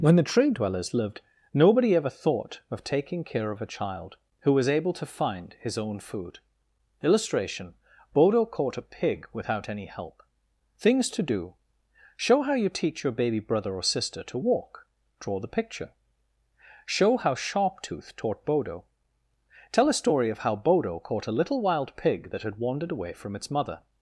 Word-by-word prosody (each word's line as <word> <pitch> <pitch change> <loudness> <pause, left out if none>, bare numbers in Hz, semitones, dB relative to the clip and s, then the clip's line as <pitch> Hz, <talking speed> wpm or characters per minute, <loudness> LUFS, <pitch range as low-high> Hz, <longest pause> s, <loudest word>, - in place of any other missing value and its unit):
When 160 +2 +9
the 170 - +7
Tree 245 - +5
dwellers 95 - -2
lived 110 -4 -2 0.3
nobody 205 - +7
ever 150 -5 +2
thought - - -2
of - - -7
taking 145 +5 -3
care 110 -8 -3
of 105 +2 -9
a 110 - -7
child 95 -3 -7 0.2
who 140 - +4
was 135 -2 +4
able 155 +5 +2
to 160 - -8
find 95 -10 -5
his 115 -1 -5
own 105 -2 -4
food. 90 -2 -10 0.6
Illustration: 90 -2 +1 0.4
"Bodo 200 +10 +6
caught 145 - -3
a - - -17
pig - - -2
without 105 -1 -4
any 105 -2 -7
help" - - -13 0.6
THINGS 250 +3 +4
TO - - -2
DO - - -3 0.6
Show 245 +5 +5
how 290 0 0
you 235 -7 +2
teach 165 -4 -3
your 140 -3 0
baby 120 -1 0
brother 105 -2 -2
or 90 - -8
sister - - 0
to - - -7
walk. - - -1 0.3
Draw 100 -1 -5
the - - -11
picture. 225 +1 -5 0.9
Show 215 +7 +4
how 240 - +1
Sharptooth 195 -2 -3
taught - - -5
Bodo. - - -1 0.9
Tell 235 +6 +6
a 300 - +3
story 125 -7 +3
of 110 - -6
how - - +3
Bodo 105 - +2
caught 105 +2 -5
a 110 - -2
little 260 +11 +1
wild 170 - 0
pig - - -1
that - - -7
had 110 0 -7
wandered 130 +8 -3
away 85 - -6
from 100 - -10
its 100 - -8
mother. 145 -1 -2
140 Hz, 175 wpm, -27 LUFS, -, 0.9 s, When